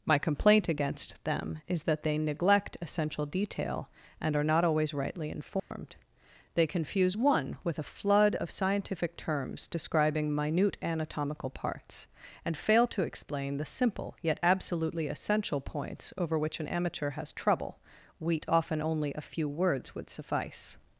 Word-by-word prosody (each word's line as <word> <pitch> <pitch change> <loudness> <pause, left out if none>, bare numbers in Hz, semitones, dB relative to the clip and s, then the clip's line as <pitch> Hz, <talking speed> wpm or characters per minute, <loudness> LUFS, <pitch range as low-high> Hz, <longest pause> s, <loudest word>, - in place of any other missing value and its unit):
My 155 - +6
complaint 200 +9 +5
against 145 -4 0
them 80 0 -3
is 170 -4 -1
that 155 -1 0
they 150 -1 +1
neglect 175 +7 +3
essential 155 -3 -2
detail 190 +8 -3 0.3
and 155 -2 0
are 150 - +3
not 155 +3 +4
always 155 -2 +2
rightly 150 +3 -3
informed. 195 +6 -7 0.6
They 165 -1 +5
confuse 185 +5 +1
one 270 +6 +2
with 170 -4 -2
a 155 - -3
flood 205 +6 +4
of - - -3
scientific 190 -3 -1
terms 145 -5 -1
describing 155 -2 +1
minute 160 +7 +2
anatomical 150 -3 -3
parts - - -5 0.4
and 165 - -2
fail 225 +9 +5
to 205 - -1
explain 140 -3 -3
the 150 - -3
simple 245 - 0
yet 160 -3 0
absolutely 170 -3 +2
essential 200 0 0
points 145 +1 -5
over 165 -3 0
which 155 +1 -1
an 155 - -4
amateur 170 -4 -2
has 150 +1 -5
trouble, - - 0 0.4
wheat 160 -1 -1
often 160 -2 +2
only 155 -2 -1
a 150 - -5
few 155 0 -3
words 155 -3 0
would - - -8
suffice. - - -3
160 Hz, 150 wpm, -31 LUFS, 150-180 Hz, 0.6 s, My